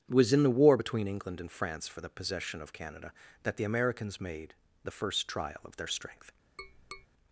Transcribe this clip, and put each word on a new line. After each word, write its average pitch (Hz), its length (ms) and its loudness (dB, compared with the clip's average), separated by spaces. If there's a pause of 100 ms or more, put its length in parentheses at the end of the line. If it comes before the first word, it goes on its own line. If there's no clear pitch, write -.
It 120 60 -2
was 127 180 8
in 143 100 6
the 139 60 6
war 135 280 8
between 110 320 -2
England 98 320 -6
and 85 120 -10
France 80 360 -6
for - 140 -12
the 85 80 -10
possession 87 520 -8
of 76 120 -14
Canada 78 380 -12 (320)
that 107 140 -2
the 113 60 -2
Americans 113 560 -2
made 80 340 -8 (300)
the 95 80 -8
first - 380 -4
trial 76 360 -6
of - 120 -16
their 82 120 -8
strength. - 440 -10 (1000)